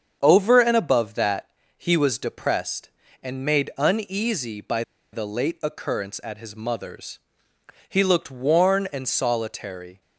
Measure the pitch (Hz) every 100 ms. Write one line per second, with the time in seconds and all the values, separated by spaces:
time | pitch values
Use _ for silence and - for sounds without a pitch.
0 | _ _ 143 190 196 247 240 233 156 127
1 | 107 113 104 98 _ _ _ _ - 170
2 | 143 117 120 - 147 104 - - - _
3 | _ _ 127 131 135 151 139 - 151 214
4 | - 196 226 175 120 104 - 117 117 _
5 | _ 113 107 107 147 165 147 - - 117
6 | 98 - 113 107 110 104 113 113 95 -
7 | - - _ _ _ _ - _ _ 190
8 | 190 175 - 127 135 165 185 196 196 139
9 | 127 - 127 117 110 - 104 92 90 95
10 | _